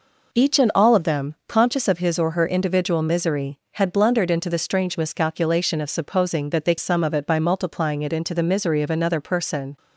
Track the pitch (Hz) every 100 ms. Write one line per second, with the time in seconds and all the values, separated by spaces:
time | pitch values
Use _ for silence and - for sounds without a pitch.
0 | _ _ _ - 277 - 240 190 220 220
1 | 165 147 139 - - 220 240 269 - 175
2 | 175 165 160 170 165 180 180 185 180 165
3 | 156 175 170 147 139 143 _ - 190 196
4 | 220 240 175 165 170 165 - 190 185 -
5 | 160 - 160 - 160 170 180 156 147 -
6 | 151 185 180 156 143 160 175 170 - 175
7 | 160 156 143 160 160 185 175 - 156 147
8 | 147 160 165 170 165 196 185 151 151 160
9 | 170 160 - 175 - 147 135 143 _